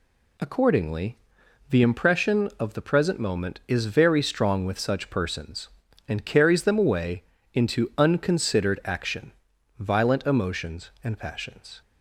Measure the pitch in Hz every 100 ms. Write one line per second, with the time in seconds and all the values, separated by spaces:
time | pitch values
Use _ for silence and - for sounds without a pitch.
0 | _ _ _ _ 139 - 254 139 78 80
1 | 98 - _ _ _ _ _ 127 120 120
2 | 170 175 - 208 202 - 110 - - 143
3 | 151 - 107 90 90 - - 123 110 120
4 | 170 151 139 - 104 95 92 92 - 98
5 | - 101 85 - 76 87 - - _ _
6 | - 107 - 147 156 170 - 214 185 90
7 | 87 87 _ _ _ - 120 - 117 -
8 | 151 170 - 170 - 110 98 98 - 87
9 | - 90 - _ _ _ _ - 104 104
10 | 117 131 147 135 92 90 82 82 - _
11 | 120 107 - - - - - - _ _